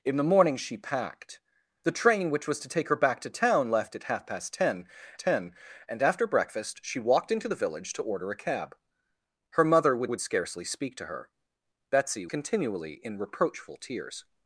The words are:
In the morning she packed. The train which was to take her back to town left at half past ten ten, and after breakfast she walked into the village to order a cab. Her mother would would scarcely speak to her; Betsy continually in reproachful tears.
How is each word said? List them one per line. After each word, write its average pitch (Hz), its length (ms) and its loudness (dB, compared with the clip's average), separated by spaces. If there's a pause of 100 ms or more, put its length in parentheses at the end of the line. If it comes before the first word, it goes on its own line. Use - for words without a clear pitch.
In 139 120 0
the 143 80 2
morning 170 340 6
she 113 200 -8
packed. - 600 -8 (440)
The 165 80 2
train 190 400 4
which 147 160 -2
was 147 140 -2
to - 60 -12
take 160 200 -2
her 151 80 4
back 131 260 2
to - 80 -8
town 180 400 2
left 110 260 0
at - 100 -10
half 110 200 -4
past 92 260 -8
ten 110 360 -2 (300)
ten, 104 360 -2 (340)
and 113 140 -4
after 180 240 2
breakfast 110 560 -2
she - 180 -6
walked 127 320 2
into 226 160 -2
the 202 100 -2
village 87 380 -4
to - 80 -6
order 98 300 -4
a 104 40 -6
cab. 101 400 -6 (720)
Her 160 140 4
mother 156 320 6
would 120 160 -2
would 117 160 -4
scarcely 87 440 -2
speak - 320 -8
to 85 100 -10
her; 78 240 -10 (600)
Betsy 123 360 0
continually 110 680 -4 (100)
in 104 160 -8
reproachful - 580 -4
tears. - 480 -10 (200)